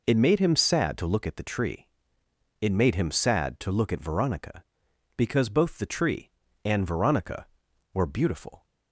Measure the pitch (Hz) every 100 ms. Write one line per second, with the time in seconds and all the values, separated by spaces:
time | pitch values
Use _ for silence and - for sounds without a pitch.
0 | - 113 131 196 190 156 - 165 82 -
1 | 85 107 82 - 69 - 110 - _ _
2 | _ _ _ _ _ _ 107 98 123 92
3 | 82 - 127 104 67 - - 98 110 82
4 | 80 80 135 85 - - _ _ _ _
5 | _ - 117 139 117 104 170 - 98 -
6 | 165 85 - _ _ _ 104 104 87 85
7 | 113 135 - - - _ _ _ _ 95
8 | 85 76 - 78 - - _ _ _